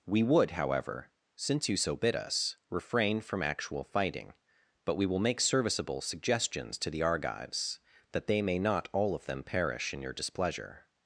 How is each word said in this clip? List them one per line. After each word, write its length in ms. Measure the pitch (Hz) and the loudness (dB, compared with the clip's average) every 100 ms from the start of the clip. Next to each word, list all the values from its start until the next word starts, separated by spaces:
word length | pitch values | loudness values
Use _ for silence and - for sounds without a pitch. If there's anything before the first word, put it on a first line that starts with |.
We 180 | - 107 | 2 2
would, 280 | 113 156 87 | 6 6 4
however, 600 | 85 69 67 62 62 - _ _ | 2 0 0 -2 -8 -10 _ _
since 340 | - - 147 - | -8 -2 0 0
you 80 | 95 | 0
so 180 | 87 | 0
bid 200 | 71 117 | 2 0
us, 420 | - - - - - _ | 0 -2 -2 -2 -6 _
refrain 520 | 90 - 120 104 110 | -6 0 2 4 2
from 200 | - 98 | -2 -2
actual 420 | 73 73 - 71 | -2 -2 -4 -6
fighting, 500 | - 101 95 - 50 - _ _ _ _ | -2 0 0 -2 -12 -20 _ _ _ _
but 100 | - | -2
we 100 | 82 | 2
will 140 | 98 92 | 2 4
make 200 | 113 120 | 2 2
serviceable 640 | - 135 110 - - 67 | 2 2 2 -2 -2 -4
suggestions 760 | - 85 - 117 - 87 57 - | -6 -4 0 0 0 -4 -8 -6
to 100 | - | -4
the 120 | 78 | 0
Argives, 800 | 80 85 69 52 64 - - - _ - _ | 2 2 -2 -6 -8 -6 -6 -8 _ -20 _
that 160 | - - | -4 2
they 140 | 107 | 2
may 180 | 101 90 | 4 2
not 300 | 104 95 - | 2 2 0
all 240 | 95 104 | 0 2
of 100 | 80 | 0
them 180 | - 67 | -4 -6
perish 500 | - 92 80 62 - | -2 0 0 0 -6
in 80 | 71 | -6
your 120 | 65 | -8
displeasure." 720 | - - - 90 - 50 - _ _ | -6 -6 -2 -2 -2 -10 -16 _ _